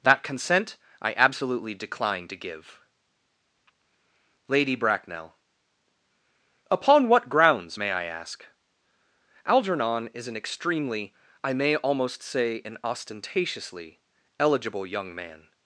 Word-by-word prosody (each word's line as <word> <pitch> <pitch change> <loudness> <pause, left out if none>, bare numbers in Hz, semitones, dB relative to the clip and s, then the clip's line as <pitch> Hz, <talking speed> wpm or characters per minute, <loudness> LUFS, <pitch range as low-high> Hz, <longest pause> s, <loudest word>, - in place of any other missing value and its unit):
That 135 +1 +7
consent 175 - 0 0.2
I 105 0 -1
absolutely 125 -5 +2
decline 95 -1 -4
to - - -8
give. 80 0 -13 1.7
LADY 140 -1 +3
BRACKNELL. 80 -9 -2 1.4
Upon 280 -2 +6
what 240 +1 +5
grounds 145 - +5
may 105 -1 -2
I 90 -2 -1
ask? 85 0 -10 1.0
Algernon 165 - +1
is 120 +1 -10
an 115 - -8
extremely, 115 - -4 0.3
I 135 -1 -2
may 145 +3 +2
almost 130 -3 -2
say 115 -2 -2
an 110 +1 -12
ostentatiously, 110 - -6 0.4
eligible 125 -9 +1
young 95 -1 -7
man. 80 -3 -13
115 Hz, 105 wpm, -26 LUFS, 95-140 Hz, 1.7 s, That